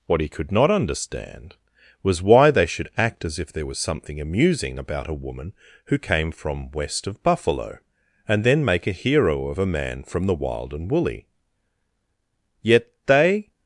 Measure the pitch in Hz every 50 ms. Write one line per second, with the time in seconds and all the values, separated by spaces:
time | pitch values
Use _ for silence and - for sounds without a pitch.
0 | _ - 87 80 78 76 - - 80 73 98 107 135 170 214 196 113 80 65 -
1 | - - - 60 50 50 - - 58 90 - _ _ _ _ _ _ - _ _
2 | - 95 92 82 95 98 113 127 143 156 135 104 85 - - - 82 - _ -
3 | 113 117 - _ - 85 73 - 80 - - 80 76 67 67 - - - 80 -
4 | _ - 73 76 73 78 85 104 147 185 170 - - 65 65 65 65 - 76 73
5 | 65 - 78 69 67 65 64 64 71 95 - _ _ _ _ _ _ - 139 139
6 | - - - 80 80 82 - - - 78 71 71 67 64 64 76 76 76 - -
7 | - 98 104 _ _ 170 175 - - - 73 64 55 - - - _ _ _ _
8 | _ _ _ _ _ - 107 107 107 120 139 160 147 - 90 90 - - 92 -
9 | - 123 143 151 113 82 73 67 67 69 73 90 98 95 82 76 69 64 62 65
10 | - - - 87 90 98 90 73 69 64 58 57 62 - 71 76 85 95 135 175
11 | 156 78 57 50 _ _ _ _ _ _ _ _ _ _ _ _ _ _ _ _
12 | _ _ _ _ _ _ _ _ _ _ _ _ - 110 113 117 - _ _ _
13 | _ - 135 143 156 180 202 214 208 _ _ _ _